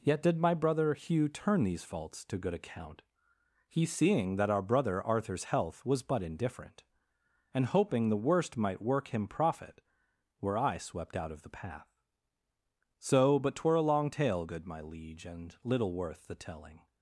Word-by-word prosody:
"Yet 150 +1 +2
did 175 -1 +4
my 170 +1 +4
brother 160 -2 +2
Hugh 155 0 +1
turn 205 +6 +1
these 90 -4 -2
faults - - -10
to - - -6
good - - -5
account - - -14 0.7
he 165 0 +1
seeing 155 - +2
that 105 +1 +1
our 100 -1 +2
brother 100 -3 +1
Arthur's 110 -5 -2
health 80 - -2
was 130 -1 +1
but 125 - -2
indifferent, 80 -2 -7 0.7
and 130 -1 +1
hoping 125 - +2
the 105 - +2
worst 155 +5 +1
might 100 -4 -2
work 130 +5 -1
him 105 -3 -2
profit - - -2 0.6
were 100 +1 -1
I - - +1
swept - - -10
out 80 - -5
of 75 0 -14
the - - -20
path - - -13 1.1
so 135 +1 +5
but 140 0 -1
'twere 160 0 +3
a 165 - +4
long 150 -1 +3
tale, 130 - -1
good 80 -1 -10
my 80 -3 -10
liege, 80 +2 -14
and 85 -1 -14
little 120 -6 0
worth 90 0 -7
the - - -10
telling. 80 +1 -16
115 Hz, 175 wpm, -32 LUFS, 90-150 Hz, 1.1 s, so